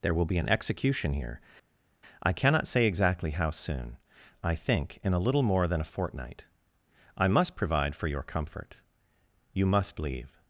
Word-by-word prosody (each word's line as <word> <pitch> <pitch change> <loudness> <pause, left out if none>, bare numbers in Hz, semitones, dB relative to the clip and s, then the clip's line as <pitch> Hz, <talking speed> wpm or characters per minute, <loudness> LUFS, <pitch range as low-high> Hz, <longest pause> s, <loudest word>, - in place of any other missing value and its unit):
There 85 - +1
will 85 +1 +2
be 90 +2 -1
an 85 - -1
execution 135 - +1
here, 60 -4 -7 0.8
I 90 - +3
cannot 140 - +3
say 120 -2 +4
exactly 90 -4 +1
how 80 0 -1
soon, 65 -6 -4 0.4
I 85 -1 0
think, 80 - -1
in 95 - +1
a 90 - +2
little 130 +7 +2
more 95 -5 +3
than 85 -2 0
a - - -2
fortnight. 60 -5 -7 0.7
I 95 - +3
must 175 - +3
provide 75 -3 0
for 80 - -4
your 70 -3 -4
comfort. 80 +1 -8 0.8
You 95 0 +2
must 100 -3 +2
leave. 65 -5 -7
85 Hz, 170 wpm, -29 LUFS, 75-95 Hz, 0.8 s, say